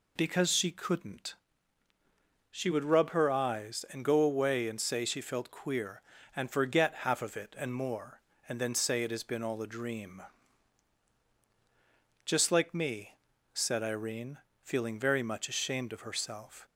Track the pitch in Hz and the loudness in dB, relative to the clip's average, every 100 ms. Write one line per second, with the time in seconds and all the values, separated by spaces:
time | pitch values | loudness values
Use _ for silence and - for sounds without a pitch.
0 | _ - 165 180 175 - 180 - - 175 | _ -4 0 2 4 4 0 -4 -2 -2
1 | 104 76 - - _ _ _ _ _ _ | -2 -12 -14 -14 _ _ _ _ _ _
2 | _ _ _ _ _ - 185 151 143 160 | _ _ _ _ _ -2 2 2 6 6
3 | 160 170 147 135 131 110 107 117 - 135 | 6 4 4 4 0 -2 -6 -10 -10 -4
4 | 131 151 151 135 135 131 113 110 - 120 | 4 6 6 4 2 2 0 -2 -2 0
5 | 117 139 - 127 123 - 147 131 101 98 | -2 -4 -4 -6 -6 -10 -4 -2 -4 -10
6 | _ - - - 131 139 131 160 156 - | _ -20 -10 -6 -2 0 2 4 4 2
7 | 131 123 113 110 101 - 127 123 131 110 | 0 0 -2 -8 -12 -8 -6 -4 -2 -4
8 | 90 - _ _ - 120 120 120 - 123 | -6 -16 _ _ -8 -4 -2 0 0 0
9 | 117 113 - 117 113 110 110 113 120 113 | 0 -4 -4 -4 -4 -4 -6 -6 -6 -6
10 | 98 92 92 _ _ _ _ _ _ _ | -10 -14 -18 _ _ _ _ _ _ _
11 | _ _ _ _ _ _ _ _ _ _ | _ _ _ _ _ _ _ _ _ _
12 | _ _ - 160 - 170 165 170 156 107 | _ _ 0 2 6 4 4 -2 -2 -4
13 | 101 _ _ _ _ - - 117 110 107 | -10 _ _ _ _ -4 0 0 0 -2
14 | 110 113 120 143 _ _ - 135 113 107 | -4 -6 -10 -12 _ _ -2 -2 0 0
15 | 135 139 113 107 - - - 131 120 110 | 2 2 0 -4 -4 -4 -2 -2 -4 -8
16 | 117 - - 107 110 - - | -6 -6 -6 -10 -14 -20 -20